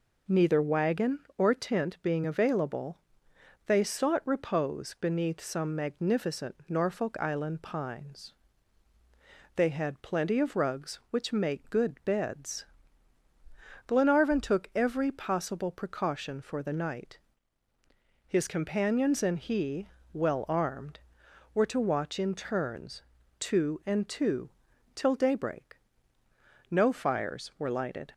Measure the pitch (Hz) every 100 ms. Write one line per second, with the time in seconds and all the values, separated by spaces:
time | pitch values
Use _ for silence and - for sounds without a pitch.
0 | _ _ - 190 175 156 151 156 156 165
1 | 233 285 - - 196 254 - 202 151 -
2 | 175 165 160 156 240 226 147 131 131 -
3 | _ _ _ _ - _ - 208 214 -
4 | 269 330 - 269 - 175 139 147 - -
5 | 170 170 165 165 - 170 156 156 147 -
6 | 170 247 175 - 131 - - 160 180 -
7 | 226 - 156 147 151 160 - 165 131 120
8 | 143 139 - _ _ _ _ _ _ _
9 | _ _ - - - - 165 147 147 139
10 | - 175 160 233 294 196 139 135 147 -
11 | _ 240 - 220 165 143 - 214 226 135
12 | - 208 160 147 139 - - - _ _
13 | _ _ _ _ - - - - - 240
14 | 277 285 294 294 - 196 - - 247 254
15 | 277 269 - 185 - 180 180 - 196 -
16 | 175 147 - 135 - 151 143 156 170 127
17 | 139 - _ _ _ _ _ _ _ _
18 | _ _ _ 185 - 170 160 202 202 233
19 | 277 277 196 175 - 220 139 147 202 -
20 | - 156 160 135 - 160 151 131 143 -
21 | _ _ - - - 214 214 254 214 147
22 | 151 - 190 185 - 208 131 113 - -
23 | _ _ _ _ - 196 151 156 - 208
24 | 202 - 254 127 120 _ _ _ _ -
25 | 269 262 262 277 120 - _ - _ _
26 | _ _ _ _ _ _ _ 170 233 247
27 | 143 120 107 - - _ 143 123 127 -
28 | -